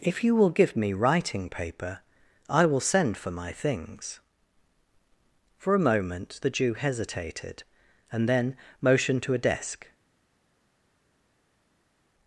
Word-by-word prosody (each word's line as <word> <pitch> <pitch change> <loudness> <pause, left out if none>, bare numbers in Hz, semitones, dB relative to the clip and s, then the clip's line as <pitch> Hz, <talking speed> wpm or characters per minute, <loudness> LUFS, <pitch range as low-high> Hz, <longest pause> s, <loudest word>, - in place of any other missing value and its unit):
If 175 +4 -2
you 235 0 +4
will 210 -4 +7
give 170 0 +3
me 105 -3 0
writing 115 - +1
paper, 90 +1 -9 0.5
I 170 - +6
will 140 -5 +3
send 130 - +2
for 95 - -8
my 90 -1 -8
things." 80 - -6 1.4
For 195 +1 +2
a 190 -4 +3
moment 95 -3 -1
the 140 - -1
Jew 125 -4 0
hesitated, 110 - -6 0.5
and 115 +1 -1
then 125 +1 +1 0.3
motioned 130 -1 +3
to 130 - -1
a 125 - +1
desk. - - -2
125 Hz, 120 wpm, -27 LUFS, 95-145 Hz, 1.4 s, will